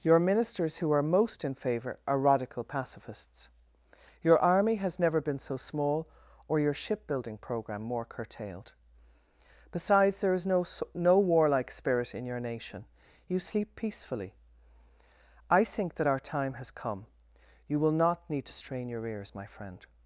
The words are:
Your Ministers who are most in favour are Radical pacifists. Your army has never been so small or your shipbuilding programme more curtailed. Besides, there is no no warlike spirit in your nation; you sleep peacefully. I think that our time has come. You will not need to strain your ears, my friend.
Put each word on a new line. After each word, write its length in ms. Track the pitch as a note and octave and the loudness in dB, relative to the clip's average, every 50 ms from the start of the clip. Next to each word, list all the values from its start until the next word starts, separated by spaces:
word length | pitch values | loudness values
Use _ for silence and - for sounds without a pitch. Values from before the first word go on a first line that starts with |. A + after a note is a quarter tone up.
| - | 6
Your 160 | E3 E3 E3 | 6 6 6
Ministers 580 | E3+ F#3 G3+ A3 A#3 - - - E3+ D#3+ - | 6 4 4 2 0 0 -2 -2 -2 -2 -2
who 120 | - F3 D3+ | -2 0 2
are 120 | D3+ D3 C#3+ | 2 2 2
most 420 | D#3 E3+ F#3+ A3+ A3+ - - - | 4 4 4 2 2 -2 -6 -6
in 80 | C#3 C3 | -6 -6
favour 460 | - - C3 A#2+ A#2 A#2+ B2+ - _ _ | -4 -2 -2 -2 -2 -4 -6 -10 _ _
are 100 | - C#3 | -2 0
Radical 460 | C#3 C3+ C#3+ C#3 C3 B2+ - - B2 A2+ | 2 4 4 4 4 2 -4 -6 -8 -8
pacifists. 880 | - - C#3 B2+ - - - - - - - - - - - - - _ _ _ _ _ _ _ _ - - - - - _ - | -4 -6 -6 -6 -6 -10 -12 -12 -12 -12 -12 -12 -12 -14 -18 -18 -18 _ _ _ _ _ _ _ _ -20 -20 -20 -20 -20 _ 4
Your 160 | E3 E3 - | 4 6 6
army 360 | - F3 F#3 G3 G3+ A3 A3+ | 6 6 6 4 4 2 0
has 240 | G3+ G3 F#3 - - | 0 -2 -4 0 2
never 220 | F3 E3 D#3 D#3+ | 0 2 2 2
been 160 | D3 D3+ C#3 | 0 0 -4
so 200 | C3+ - - C3+ | -4 -6 -8 -6
small 520 | C3 - - - D3 D3 C#3+ D3 D#3+ D#3+ - - - - - - - - | -6 -6 -6 -4 -2 0 0 0 -2 -4 -8 -18 -20 -20 -20 -20 -20 -6
or 120 | - D3+ D#3 | -2 0 2
your 140 | D3 D3 C#3 | 2 2 0
shipbuilding 640 | - - - G#3+ G#3 - - D3 C3 A#2 A2+ G#2+ | -2 -2 -2 -4 -4 -2 -4 -4 -4 -4 -6 -10
programme 460 | G#2 - - A#2+ A#2 A2 - G#2+ G#2 A2 | -10 -6 -4 -4 -4 -4 -6 -6 -6 -4
more 220 | A#2 B2 A#2 A#2 | -4 -4 -4 -4
curtailed. 680 | _ - - A2+ - - - A2 G2+ F2 F#2 - - - _ _ _ - - - - _ _ _ _ _ _ - - - - - - | _ -8 -10 -10 -10 -8 -10 -8 -8 -8 -12 -14 -18 -20 _ _ _ -20 -20 -20 -20 _ _ _ _ _ _ -20 -20 -20 -20 -20 -10
Besides, 500 | - F3 - - G3+ G3 G3 G3+ G3 - | -8 -6 2 4 6 6 6 4 2 0
there 120 | - F#3+ F#3 | 0 0 2
is 120 | F#3 E3 | 2 0
no 200 | F#3+ F#3 F3+ F3+ - - - - - - | 0 0 0 0 -2 -4 -6 -6 -6 -4
no 240 | F3+ E3+ F3 F#3 G3 | 0 4 6 6 6
warlike 500 | G3+ F3+ E3+ E3 D#3+ D3 C#3+ C3 B2 - | 6 4 4 4 6 6 4 2 0 -2
spirit 460 | - - - C#3 B2+ B2 A#2+ - - | -10 -4 0 0 0 0 0 -2 -6
in 100 | G2 B2 | -8 -6
your 140 | B2 B2 A#2+ | -6 -6 -4
nation; 460 | A#2+ A#2 A#2 A2+ - - - G2 G#2+ - _ _ _ - - _ _ | -4 -6 -6 -8 -10 -10 -10 -12 -14 -14 _ _ _ -20 -20 _ _
you 100 | _ F3+ | _ -2
sleep 380 | F#3 - - - G#3+ G#3 - _ | -2 -2 0 -2 -2 -4 -4 _
peacefully. 580 | - - A3 - - - - - A2 F#2+ G2 _ _ - _ _ - _ _ - - _ _ _ _ _ _ _ - - _ - - - - | -8 -6 -4 -4 -4 -4 -4 -6 -6 -6 -10 _ _ -20 _ _ -20 _ _ -20 -20 _ _ _ _ _ _ _ -20 -20 _ -20 -20 0 2
I 120 | D#3+ F#3 A3+ | 4 4 4
think 320 | - - - G3 E3+ - | 2 -2 -4 -6 -4 -4
that 120 | - D#3 | -2 0
our 140 | C#3+ C3+ C3 | 0 0 0
time 340 | - - - D3 C#3 C3+ B2 | -4 -6 -4 -4 -4 -4 -6
has 160 | A#2+ C3 - | -8 -12 -12
come. 360 | - - - B2 G#2 F#2+ A2+ _ _ _ _ _ _ _ _ _ _ _ _ - | -12 -6 -6 -6 -6 -6 -10 _ _ _ _ _ _ _ _ _ _ _ _ -4
You 100 | D3 D3 | -2 0
will 180 | D#3 D#3 D#3 | 0 2 2
not 340 | D#3+ E3 E3+ F3 E3+ _ - | 2 2 0 0 -2 _ -6
need 160 | D#3 C#3 - | -6 -6 -6
to 80 | - | -4
strain 360 | - - - - C3+ B2+ B2 B2 | -6 -6 -6 -6 -8 -8 -6 -6
your 180 | A#2+ A2+ A2+ | -8 -6 -6
ears, 260 | A2+ A2 G#2 G2+ - - | -6 -8 -8 -10 -12 -12
my 140 | G2+ G2 | -12 -14
friend. 400 | - - - G#2 G2 F#2 G2+ - _ _ _ _ | -14 -14 -14 -14 -14 -14 -16 -20 _ _ _ _